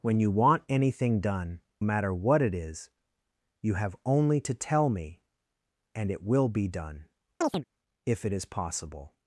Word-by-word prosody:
When 110 -1 +2
you 105 -1 +3
want 110 +11 +5
anything 130 -5 +2
done, 90 -4 -4 0.2
matter 105 -2 +1
what 135 +12 +4
it 115 -8 +2
is, 80 -2 -9 0.7
you 110 -1 0
have 100 -1 -3
only 150 +2 +4
to 130 - -3
tell 150 +4 +2
me, 90 -5 -5 0.7
and 105 -3 -3
it 95 - -6
will 130 +5 +3
be 105 -3 -1
done, 80 -4 -10 1.0
if 115 -2 -1
it 105 - -1
is 95 -2 -3
possible." 75 -1 -7
105 Hz, 155 wpm, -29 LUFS, 90-125 Hz, 1.0 s, want